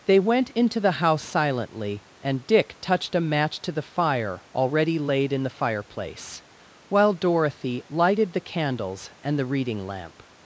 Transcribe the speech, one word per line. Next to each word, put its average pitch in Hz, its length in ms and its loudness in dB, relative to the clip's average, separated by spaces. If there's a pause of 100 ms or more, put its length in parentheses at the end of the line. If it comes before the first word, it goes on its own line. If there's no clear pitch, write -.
They 196 140 6
went 233 320 2
into 233 280 0
the 196 140 2
house 156 280 2
silently, 113 800 -2 (180)
and 135 260 -4
Dick 214 340 2
touched - 340 -2
a 175 60 2
match 151 400 0
to - 100 -6
the 151 100 -4
fire 123 600 -2 (100)
already 156 440 2
laid 139 340 0
in 135 120 -2
the 127 60 -2
fireplace, 104 920 -6 (440)
while 202 260 4
Dorothy 156 760 0
lighted 180 440 2
the - 80 -2
candles 117 680 -4 (120)
and 143 140 0
the 135 80 0
reading 123 400 -2
lamp. 92 380 -12 (220)